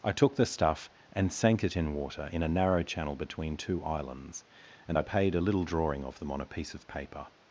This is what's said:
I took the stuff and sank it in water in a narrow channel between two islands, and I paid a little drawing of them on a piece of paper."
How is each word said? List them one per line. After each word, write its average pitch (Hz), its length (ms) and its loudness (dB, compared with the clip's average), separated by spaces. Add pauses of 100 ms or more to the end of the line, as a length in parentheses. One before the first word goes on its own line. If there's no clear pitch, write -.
I 107 80 2
took - 240 4
the - 100 4
stuff - 440 0 (240)
and 95 180 2
sank 113 320 4
it 92 140 0
in 80 160 0
water 71 380 -6
in 82 120 -2
a 80 60 0
narrow 90 340 4
channel 76 320 -4
between 78 420 -6
two 85 260 -4
islands, 69 640 -8 (420)
and 85 120 2
I 82 60 4
paid 98 320 2
a 87 60 4
little 92 240 2
drawing 78 400 0
of 64 140 -10
them 71 120 -8
on 69 100 -4
a 69 60 -8
piece - 280 -10
of - 120 -14
paper." 71 420 -12 (220)